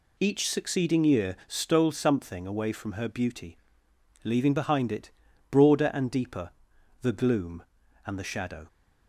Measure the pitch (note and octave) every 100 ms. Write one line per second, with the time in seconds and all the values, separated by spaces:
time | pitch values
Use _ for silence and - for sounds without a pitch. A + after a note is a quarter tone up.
0 | _ _ G3 G3 - - - G3 E3+ D#3+
1 | D#3 C3 F#2+ F#2+ - - - D#3+ D#3+ C#3+
2 | D3+ C#3 - F#2 F2+ G#2 A2 G#2+ G#2+ F#2+
3 | A2+ A#2+ B2 A#2+ E2+ - _ _ _ _
4 | _ _ G#2+ A#2+ C#3+ C#3+ C#3+ C#3+ A#2+ G#2+
5 | - _ _ _ _ C3+ D3 C#3+ D3 C#3
6 | C3 C3+ B2 G2 E2+ _ _ _ _ _
7 | B2 G#2 B2 A2+ E2+ E2+ - _ _ _
8 | - G2 F#2 A2 F2+ D#2+ D#2 _ _ _